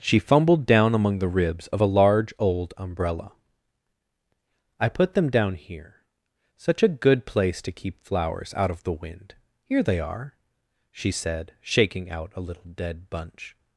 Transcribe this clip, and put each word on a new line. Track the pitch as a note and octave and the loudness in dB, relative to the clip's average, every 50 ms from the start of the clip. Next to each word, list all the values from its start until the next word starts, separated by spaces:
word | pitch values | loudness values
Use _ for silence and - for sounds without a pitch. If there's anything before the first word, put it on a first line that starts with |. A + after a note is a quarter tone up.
| - | 0
She | - - | 2 2
fumbled | G#2+ - - C#3 D3+ D#3+ E3 F3 D#3+ B2+ | 2 4 4 4 4 6 4 2 2 4
down | - A#2 A2 A2 A2+ A2+ | 4 4 6 6 4 2
among | A2 G#2 G#2 G2+ F#2+ | 2 2 2 0 0
the | F#2+ | -2
ribs | F2+ F2 F#2+ F2 E2 E2 E2+ - | 0 2 2 0 0 -2 -6 -8
of | - - G2+ | -8 -2 0
a | G#2+ G2+ G2 | 0 2 4
large | G2+ G2 G2+ G#2 G#2+ A2 G#2+ - - | 6 6 6 6 4 0 -4 -4 -2
old | A2 F#2+ F2+ F2+ F2 E2+ - | 0 0 0 -2 -6 -8 -10
umbrella. | - F#2+ F#2 F2 F2+ F2+ E2+ E2+ E2 - - _ _ _ _ _ _ _ _ _ _ _ _ _ _ _ _ _ _ _ _ _ _ _ _ _ _ _ _ _ _ | -12 -12 -12 -6 -4 -4 -4 -4 -6 -10 -14 _ _ _ _ _ _ _ _ _ _ _ _ _ _ _ _ _ _ _ _ _ _ _ _ _ _ _ _ _ _
"I | A2+ | -2
put | A2+ - - F3+ F3+ _ | -2 2 0 0 2 _
them | G#3 E3+ C#3 | 0 0 2
down | B2 A#2 G#2 G2 F#2+ | 2 2 2 2 -2
here. | E2+ - - F2+ D#2 D#2 E2 _ _ _ _ _ _ _ _ _ _ _ _ _ | -6 -12 -14 -16 -16 -16 -18 _ _ _ _ _ _ _ _ _ _ _ _ _
Such | _ - - E3 - A3+ | _ -2 -2 2 4 2
a | G#3+ D#3+ | 2 2
good | B2+ - C3+ C3+ B2 - | 4 4 4 4 4 0
place | - - G#2+ F#2+ F#2 F2 - - | -2 -2 0 0 0 -2 -4 -10
to | - F#2 | -12 -12
keep | - - F#2+ - _ | -8 -10 -10 -10 _
flowers | _ - G2 F2+ E2 D#2+ - F2 - - - | _ -4 -2 -2 -2 -2 -4 -6 -10 -10 -4
out | - G2 F2+ | -2 -2 -2
of | F2 E2+ _ | -2 -4 _
the | F#2 E2+ | -6 -6
wind. | D#2 F2 E2 E2 F2+ G2 - - _ _ _ _ _ _ | -6 -8 -14 -14 -16 -20 -20 -20 _ _ _ _ _ _
Here | _ C4+ C#4 G3+ | _ -2 0 0
they | - F#2+ E2+ | 0 0 0
are," | D#2+ - F2 A2 C3+ C#3+ _ _ _ _ _ _ _ _ _ _ _ _ | -2 -6 -8 -10 -10 -14 _ _ _ _ _ _ _ _ _ _ _ _
she | _ - - G2 | _ -4 -4 -4
said, | F#2 - - E2+ E2 D#2+ E2 - _ _ | -4 -2 -4 -4 -6 -6 -8 -12 _ _
shaking | _ - - B2 A2 F#2+ - F#2+ F2+ F2 | _ -2 2 2 2 2 0 -12 -10 -10
out | E2 E2 D#2+ - _ | -10 -12 -12 -12 _
a | F#2 F2+ | -12 -10
little | F2 E2+ - _ F2 | -10 -12 -14 _ -18
dead | F2 - F2 E2+ E2 E2 F2 _ | -10 -8 -8 -8 -8 -10 -12 _
bunch. | - E2 D#2+ D#2+ _ - - - _ _ _ _ _ | -10 -10 -10 -12 _ -18 -20 -20 _ _ _ _ _